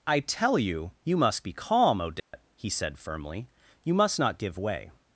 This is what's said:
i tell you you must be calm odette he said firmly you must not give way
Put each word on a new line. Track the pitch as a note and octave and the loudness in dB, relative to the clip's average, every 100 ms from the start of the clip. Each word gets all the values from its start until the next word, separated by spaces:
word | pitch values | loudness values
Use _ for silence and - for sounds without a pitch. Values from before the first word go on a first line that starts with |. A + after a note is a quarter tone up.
| - | 2
i | D3+ | 0
tell | - - A#3 G#3+ | 0 0 2 2
you | G2+ D#2+ E2+ - | 2 -2 -6 -8
you | D#3+ | -2
must | F3 A#2+ - | 2 2 2
be | G2 | -8
calm | - - A#3 G#3+ G#2 | -10 0 4 4 4
odette | E2+ D#2+ _ - _ | -2 -6 _ -20 _
he | _ G#2+ | _ -6
said | - D#2+ D2 | -4 -4 -6
firmly | - D#2 D2 F2+ B2+ _ _ _ | -8 -8 -6 -10 -12 _ _ _
you | D#3+ | -2
must | F#3 G#3 - | 2 2 2
not | B2 F2+ | 0 0
give | G2+ F2 | -6 -4
way | G#2 D#2+ G#1 - _ | -4 -4 -10 -20 _